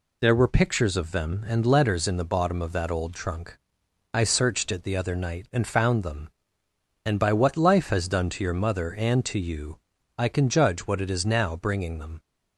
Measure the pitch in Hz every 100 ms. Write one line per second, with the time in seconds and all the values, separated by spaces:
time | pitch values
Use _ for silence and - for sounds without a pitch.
0 | _ _ 117 117 127 165 180 - 110 92
1 | 85 90 80 95 107 117 117 139 127 104
2 | 101 90 85 90 87 87 82 87 85 82
3 | 85 87 - 82 87 - _ _ _ _
4 | _ 113 113 - 127 98 - 92 98 95
5 | 92 90 92 85 - 123 107 117 117 117
6 | 85 76 78 _ _ _ _ _ _ _
7 | 110 104 104 107 135 156 170 196 - 98
8 | 87 95 90 - 92 87 110 95 82 101
9 | 113 127 - 104 87 76 73 - _ _
10 | _ - 120 - 135 165 123 87 - 98
11 | 95 92 98 113 95 82 104 101 85 80
12 | 76 78 _ _ _